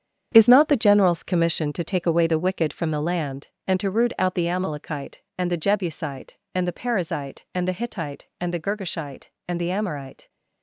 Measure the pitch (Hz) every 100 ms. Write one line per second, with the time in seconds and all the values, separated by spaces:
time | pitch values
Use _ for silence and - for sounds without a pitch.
0 | _ _ _ 226 220 254 302 254 208 208
1 | 185 170 - 175 165 - 151 147 160 185
2 | 170 165 165 160 180 - 156 - 160 151
3 | 156 180 143 135 - _ - 185 196 202
4 | 240 - 185 185 170 185 170 147 - 147
5 | 139 - _ - 180 170 190 160 170 -
6 | 151 135 - _ _ 180 175 - 247 220
7 | 170 156 139 - _ 180 180 180 240 -
8 | 147 143 - _ 180 170 180 208 185 -
9 | 143 135 - _ - 175 170 190 208 147
10 | 135 - - _ _ _